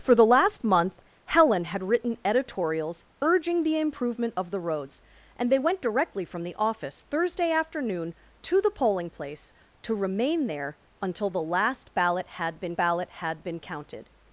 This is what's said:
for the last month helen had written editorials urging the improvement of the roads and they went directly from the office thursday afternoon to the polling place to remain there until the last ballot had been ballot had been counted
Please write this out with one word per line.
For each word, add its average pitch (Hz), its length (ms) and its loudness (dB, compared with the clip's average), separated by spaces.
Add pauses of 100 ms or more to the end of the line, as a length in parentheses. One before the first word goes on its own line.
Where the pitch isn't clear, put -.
for 254 140 6
the 220 100 10
last 269 380 4
month 185 360 2 (260)
helen 240 400 4
had 180 180 -6
written 233 420 0
editorials 170 800 -2 (160)
urging 339 400 2
the 311 180 0
improvement 240 560 -2
of 180 140 -4
the 190 100 -4
roads 156 440 -6 (340)
and 247 140 0
they 269 80 4
went 339 200 0
directly 226 460 -2
from 170 160 -10
the 175 140 -8
office 214 560 -4
thursday 339 400 0
afternoon 240 640 -4 (260)
to 381 200 2
the 415 100 2
polling 190 400 0
place 151 420 -12 (300)
to 226 100 -2
remain 220 540 0
there 147 300 -6 (260)
until 196 260 -2
the 180 120 -2
last 180 520 -2
ballot 180 320 0
had 165 340 -6
been 170 160 -6
ballot 175 320 0
had 160 340 -8
been 170 160 -6
counted 147 520 -12 (220)